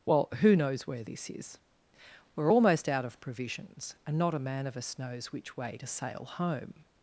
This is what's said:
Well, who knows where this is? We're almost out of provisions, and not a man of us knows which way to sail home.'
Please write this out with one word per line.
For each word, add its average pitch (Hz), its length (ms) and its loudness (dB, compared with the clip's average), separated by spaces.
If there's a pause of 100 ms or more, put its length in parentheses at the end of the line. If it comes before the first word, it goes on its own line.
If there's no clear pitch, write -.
Well, 147 240 4 (120)
who 208 140 10
knows 135 320 0
where 123 160 -6
this - 260 -10
is? - 280 -12 (760)
We're 156 180 4
almost 208 360 6
out 135 180 0
of 120 160 -10
provisions, - 720 -10 (120)
and 151 120 0
not 170 160 2
a 147 40 -2
man 135 280 -4
of 127 100 -6
us - 220 -8
knows 123 340 -8
which - 240 -10
way 120 220 -6
to 135 80 -10
sail 123 420 -8
home.' - 560 -4 (180)